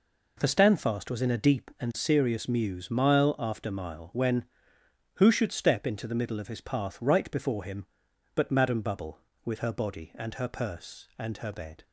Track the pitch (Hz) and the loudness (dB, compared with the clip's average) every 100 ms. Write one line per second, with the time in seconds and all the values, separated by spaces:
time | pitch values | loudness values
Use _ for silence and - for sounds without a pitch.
0 | _ _ _ _ - - 208 202 120 101 | _ _ _ _ 0 6 6 6 2 -2
1 | - 120 127 120 143 139 - - 120 - | -4 -2 0 4 4 2 -2 -8 -6 -4
2 | - 151 127 113 - 120 107 90 90 117 | 2 2 2 0 0 0 0 -4 -4 2
3 | 139 143 143 - 117 107 107 98 90 80 | 4 6 4 0 -4 -4 -6 -6 -6 -10
4 | 82 117 127 123 - _ _ _ _ _ | -8 -2 2 2 -2 _ _ _ _ _
5 | _ - 214 220 226 - 170 117 135 107 | _ 4 6 6 -2 2 2 2 -2 -6
6 | 110 117 120 107 104 110 - 120 98 - | -4 -2 -2 -4 -6 -10 -6 -4 -4 -4
7 | 120 185 - 143 - 107 92 98 98 _ | 2 2 0 -4 -4 -4 -6 -10 -10 _
8 | _ _ _ - 147 131 127 117 107 98 | _ _ _ -4 0 2 2 0 -2 -6
9 | 80 - _ _ - 110 117 107 104 90 | -8 -12 _ _ -8 -4 -4 -2 -4 -4
10 | 82 - 113 - 123 - 113 85 - - | -14 -10 -10 -6 -8 -4 -6 -6 -14 -20
11 | - - 110 107 110 92 80 80 _ | -20 -10 -8 -6 -8 -8 -12 -14 _